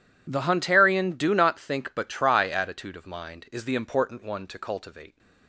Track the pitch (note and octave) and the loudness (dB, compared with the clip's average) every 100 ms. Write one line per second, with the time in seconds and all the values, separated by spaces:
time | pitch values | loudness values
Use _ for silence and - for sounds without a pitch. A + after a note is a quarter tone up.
0 | _ _ - C3+ C3+ F3+ - F#3 F#3+ F#3+ | _ _ -6 -4 0 0 4 6 6 4
1 | F#3 D3 D3+ F#3+ E3+ - - C#3 C3 - | -2 0 2 4 4 2 -6 -6 -4 -8
2 | G#2+ - C3+ A#2 F#2+ F2+ F#2 F#2 G2+ F2 | -8 0 4 4 2 0 -4 -6 -12 -12
3 | F#2 F2 E2 E2+ - A#2+ A2+ B2+ A2+ C3+ | -12 -12 -12 -14 -12 -10 -4 -4 0 0
4 | B2+ A#2+ G#2+ G2+ F#2+ - - G2+ - E2 | -2 -4 -8 -8 -10 -12 -8 -8 -8 -18
5 | D#2 _ _ _ | -20 _ _ _